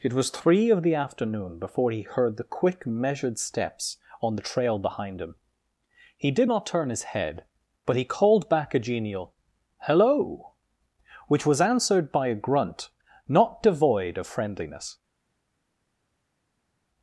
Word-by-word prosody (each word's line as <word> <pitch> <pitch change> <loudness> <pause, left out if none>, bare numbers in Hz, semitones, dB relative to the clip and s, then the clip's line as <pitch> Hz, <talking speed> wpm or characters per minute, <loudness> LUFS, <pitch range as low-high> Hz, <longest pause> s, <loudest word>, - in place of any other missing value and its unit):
It - - -2
was 130 0 +1
three 200 +8 +4
of 205 -6 +4
the 170 -1 +2
afternoon 110 - -5
before 115 +7 -1
he 110 -1 -5
heard 115 +1 -1
the 120 - -7
quick, 180 +3 -2
measured 130 +1 -3
steps - - -4 0.2
on 115 -2 -1
the 105 - -5
trail 115 +2 -1
behind 95 -1 -6
him. - - -10 0.8
He 140 - 0
did 245 - +3
not 215 -4 0
turn 165 -10 -1
his 115 - -4
head, - - -6 0.4
but 125 - +1
he 130 - 0
called 205 - +4
back 155 -3 0
a - - +5
genial 105 -6 -5 0.5
"Hello!" - - +2 0.7
which 145 +1 +1
was 150 +2 +4
answered 200 - +3
by 140 -3 +1
a 120 - 0
grunt 135 +7 -2 0.4
not 225 0 +4
devoid 150 - +3
of - - -6
friendliness. 105 -3 -7
130 Hz, 145 wpm, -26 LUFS, 110-175 Hz, 0.8 s, a